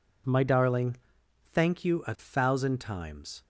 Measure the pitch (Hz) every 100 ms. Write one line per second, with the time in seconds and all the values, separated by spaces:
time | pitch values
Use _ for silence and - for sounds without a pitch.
0 | _ _ 131 131 131 131 127 123 123 120
1 | _ _ _ _ _ - 165 180 175 170
2 | - 110 - 139 127 135 135 127 - 95
3 | 80 73 73 -